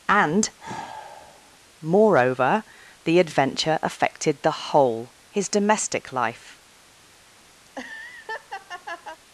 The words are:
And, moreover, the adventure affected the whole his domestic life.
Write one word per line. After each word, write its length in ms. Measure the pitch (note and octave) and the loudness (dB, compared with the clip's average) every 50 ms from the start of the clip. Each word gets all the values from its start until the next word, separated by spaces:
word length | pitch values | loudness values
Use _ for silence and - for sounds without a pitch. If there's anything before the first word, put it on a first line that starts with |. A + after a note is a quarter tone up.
| _ - | _ 2
And, 400 | F#3 G#3 F#3 D3 D#3+ G#3 G#3+ - - _ - - - - - - - - - - - - - - - - - - - - - - - _ | 2 2 2 2 2 2 0 0 -4 _ -14 -12 -12 -12 -12 -14 -16 -16 -18 -18 -20 -20 -20 -20 -20 -20 -20 -20 -20 -20 -20 -20 -20 _
moreover, 840 | D#3 D#3 F3 G3+ A3 G#3+ F3+ C3+ B2 B2+ B2+ B2+ B2+ C3+ E3 B2 - - - - - - - - - | -4 2 4 4 6 6 6 4 4 4 2 2 2 2 2 0 -4 -8 -20 -20 -20 -20 -20 -6 -2
the 140 | E3 E3 F3+ | 2 4 4
adventure 600 | F3+ D#3 C#3+ - C3+ C3+ - - - D#3+ D#3 - | 4 4 2 2 2 2 0 -2 0 0 0 0
affected 640 | - D3+ - - - - - - - D#3+ D3 - | -2 -4 -2 -2 -2 -2 -2 -2 -2 -2 -2 0
the 80 | - D#3+ | -2 -2
whole 640 | D3+ - - - - D#3 C3+ B2 A2+ A2+ A#2+ - - - - - | -2 -2 -8 2 4 4 4 4 2 -4 -8 -12 -16 -20 -20 -8
his 180 | - G3+ F#3+ - | -6 -6 -4 -2
domestic 640 | - G#3 G3+ G#3 G#3+ G#3 - - - - - - | -2 0 2 2 2 2 0 -4 -6 -6 -6 -6
life. 480 | C3+ B2+ A#2+ A2+ A#2 - - - - - _ - - - - - - - - - - - - - - - - - - - - - _ C#4 - B5 A#5 A5+ A#5 B5 B5+ A#5+ - - A4 - - - G4+ G4 - - F4+ F4+ - G4+ E4+ E4+ - E4+ D#4+ _ _ - | -4 -2 -2 -2 -4 -8 -20 -20 -20 -20 _ -20 -20 -20 -20 -20 -20 -20 -20 -20 -20 -20 -20 -20 -20 -20 -20 -20 -20 -20 -20 -18 _ -16 -14 -14 -16 -16 -16 -18 -18 -18 -12 -12 -12 -12 -12 -14 -16 -16 -14 -14 -16 -14 -12 -14 -14 -12 -12 -16 -16 _ _ -20